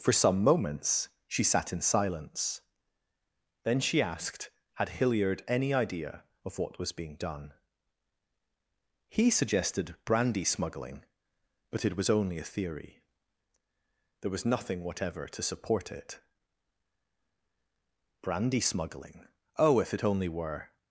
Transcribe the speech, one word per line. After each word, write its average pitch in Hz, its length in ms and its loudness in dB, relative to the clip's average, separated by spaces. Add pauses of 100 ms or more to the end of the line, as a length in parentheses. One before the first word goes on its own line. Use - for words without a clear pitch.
For 127 120 4
some 95 300 4
moments 110 680 2 (180)
she - 160 0
sat - 280 2
in 87 80 -4
silence; 90 800 -2 (1000)
then 120 160 2
she 143 220 2
asked - 480 -6 (240)
had - 160 -2
Hilliard 104 580 2
any 135 280 0
idea 92 480 -4 (200)
of - 140 -8
what - 220 -6
was 87 120 -4
being 78 260 -10
done. 73 360 -6 (1500)
"He 233 220 4
suggested 95 760 2
brandy 113 400 2
smuggling, 71 640 -4 (640)
but - 160 -4
it 92 100 0
was 95 140 0
only 98 300 2
a 76 120 -10
theory. 78 520 -6 (1200)
There 101 100 -2
was 95 120 -4
nothing 110 400 0
whatever 87 440 -4
to - 160 -8
support - 480 -2
it." - 280 -14 (2000)
"Brandy 107 380 0
smuggling? - 680 -4 (300)
Oh, 151 220 6
if - 140 0
it 104 100 -2
only 98 260 2
were!" 80 420 -6 (180)